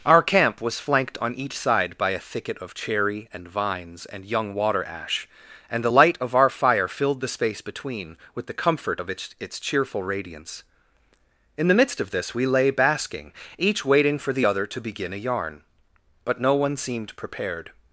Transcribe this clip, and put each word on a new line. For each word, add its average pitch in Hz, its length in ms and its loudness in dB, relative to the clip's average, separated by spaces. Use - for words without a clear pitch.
"Our 160 200 8
camp 160 380 2
was 117 180 -2
flanked 135 400 0
on 117 160 -2
each 135 200 -8
side 98 400 0
by 95 140 0
a 92 160 -4
thicket 113 320 -6
of - 160 -12
cherry 104 580 -2
and 87 160 -12
vines 90 600 -6
and 95 180 -12
young 107 300 -2
water 104 280 0
ash, - 460 -6
and 117 160 -4
the 117 60 4
light 147 320 6
of 123 140 -4
our 131 140 8
fire 117 380 2
filled 139 320 -2
the 127 80 -4
space 113 340 -2
between 101 560 -10
with - 140 -8
the - 60 -10
comfort 147 480 0
of 87 100 -6
its - 320 -8
its - 180 -10
cheerful 127 440 -2
radiance. 90 600 -8
In 165 120 2
the 180 60 6
midst 254 280 4
of 95 80 -2
this 90 240 -2
we 123 120 0
lay 131 240 4
basking, 131 640 -2
each 208 300 0
waiting 143 320 4
for 139 160 -4
the 127 120 2
other 101 220 2
to - 140 -8
begin 98 340 -6
a 101 100 -8
yarn; 85 380 -4
but 123 160 -2
no 135 160 4
one 143 200 0
seemed 117 400 -6
prepared. 92 540 -8